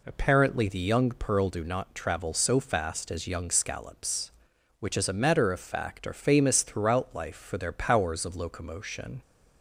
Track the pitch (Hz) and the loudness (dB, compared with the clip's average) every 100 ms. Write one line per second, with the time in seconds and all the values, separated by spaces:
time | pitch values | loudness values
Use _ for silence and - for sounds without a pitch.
0 | - - - 139 135 123 104 98 90 117 | -14 -2 4 6 6 2 0 0 2 4
1 | 127 - - 101 95 90 80 90 - - | 2 0 0 2 2 -2 -4 -6 -6 -6
2 | - 85 82 76 - 131 - 82 80 - | -4 -2 -2 0 2 2 2 -2 -2 -6
3 | - 82 87 87 85 - - - - - | -8 -8 -4 -6 0 0 0 -6 -10 -10
4 | - - - - _ _ _ _ 101 113 | -6 -6 -8 -14 _ _ _ _ -4 -2
5 | 95 98 139 165 107 90 - - 80 - | -2 0 2 4 2 0 -6 -6 -6 -10
6 | - - - 147 135 - - 107 104 123 | -10 -4 4 6 6 2 0 0 2 2
7 | - - 78 - - 95 87 - - 117 | 0 -8 -10 -10 -10 -6 -6 -4 2 4
8 | 90 82 90 87 85 - 87 85 - - | 2 -2 -6 -6 -6 -8 -10 -10 -10 -10
9 | - 131 _ _ _ _ | -10 -12 _ _ _ _